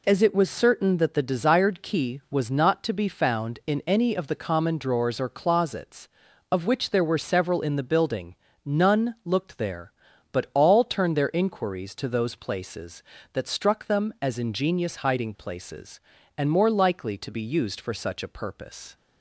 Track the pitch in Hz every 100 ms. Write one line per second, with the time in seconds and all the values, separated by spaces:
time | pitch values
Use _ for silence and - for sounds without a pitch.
0 | - 196 214 196 190 - 240 240 190 180
1 | 160 - 127 127 156 170 196 180 - 190
2 | 127 135 _ 139 113 135 170 - - 190
3 | 208 - 139 113 113 117 - 143 - 208
4 | 240 196 143 151 - 160 165 160 131 120
5 | 120 117 127 - 175 170 165 98 - -
6 | - _ _ _ _ 185 170 254 - 202
7 | 160 160 - 180 175 175 147 143 131 160
8 | 160 107 87 - _ _ 143 147 185 214
9 | 233 226 170 185 - - 104 85 87 _
10 | _ _ _ 135 - 139 156 214 240 -
11 | 175 147 139 170 190 - 107 95 95 -
12 | 131 120 117 - - 98 92 82 85 -
13 | _ - - 131 - - 202 214 - 202
14 | 214 - 139 117 117 104 147 180 175 -
15 | 135 131 110 101 - 87 - 78 - -
16 | _ _ _ - 143 170 220 208 185 180
17 | 120 101 - 110 110 160 107 - - 107
18 | 104 92 95 - 104 - - - - -
19 | _ _